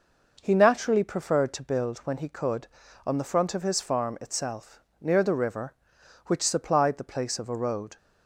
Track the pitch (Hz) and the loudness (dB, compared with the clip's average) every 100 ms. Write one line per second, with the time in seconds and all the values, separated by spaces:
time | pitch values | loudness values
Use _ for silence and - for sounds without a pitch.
0 | _ _ _ - - 190 208 247 - 220 | _ _ _ -10 0 6 6 6 2 2
1 | 196 185 - 151 135 - 135 131 120 120 | 2 -4 0 2 2 -2 -4 -2 -2 -4
2 | - 135 151 - 139 113 - _ - - | -8 -6 -8 -4 -2 -2 -8 _ -20 -10
3 | - 139 139 175 180 185 190 190 - 127 | -4 -2 0 0 0 -2 -2 -4 -2 -2
4 | 117 117 120 - 131 110 - - _ _ | -2 -8 -10 -6 -6 -8 -14 -20 _ _
5 | 151 180 196 147 117 110 127 _ _ _ | 0 2 2 0 -2 -4 -10 _ _ _
6 | - - - 175 - - - 156 143 139 | -20 -20 -4 -2 0 -4 0 2 2 0
7 | - 139 127 - 117 117 120 110 107 - | -8 -6 -6 -6 -6 -4 -4 -4 -8 -16
8 | _ _ | _ _